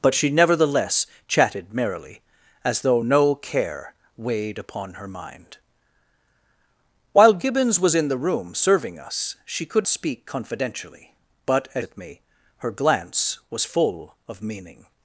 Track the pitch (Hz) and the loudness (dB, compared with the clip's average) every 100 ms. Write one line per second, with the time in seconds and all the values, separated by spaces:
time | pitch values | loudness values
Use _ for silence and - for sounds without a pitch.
0 | 139 - 147 151 170 165 151 139 92 - | 4 2 0 4 4 4 2 2 0 -4
1 | - - _ - 123 101 92 113 113 87 | -4 -12 _ 2 2 0 -8 -4 -4 -4
2 | 71 - _ _ _ _ 127 117 131 120 | -12 -20 _ _ _ _ -4 -2 2 2
3 | 117 143 147 139 - 139 92 71 - _ | 4 4 4 0 -2 -2 -2 -6 -14 _
4 | _ - 113 113 107 104 - 107 98 92 | _ -10 -6 -4 -4 -8 -10 -10 -10 -12
5 | 101 92 80 - - - _ _ _ _ | -12 -12 -14 -16 -20 -20 _ _ _ _
6 | _ _ _ _ _ _ _ _ _ _ | _ _ _ _ _ _ _ _ _ _
7 | _ 196 220 185 269 262 247 170 180 160 | _ 8 8 8 0 0 0 2 4 2
8 | 147 127 160 143 87 85 - 190 110 82 | 0 -2 -2 -2 -4 -2 2 2 0 -12
9 | 67 - - - - - 160 220 196 - | -10 -8 -8 -10 -12 -10 -2 -2 0 -4
10 | 165 120 - 135 110 127 127 110 82 - | -4 -6 -8 -8 -6 -4 -4 -6 -16 -20
11 | - _ _ _ - 135 - 135 98 - | -20 _ _ _ 0 0 0 -8 -8 -12
12 | 85 71 _ _ _ _ 120 101 147 113 | -16 -16 _ _ _ _ -8 0 2 2
13 | 87 - - - _ 113 - 170 143 85 | 0 -6 -4 -8 _ -8 -4 0 0 -2
14 | 76 _ - 101 107 104 87 64 - _ | -14 _ -16 -10 -8 -10 -14 -20 -20 _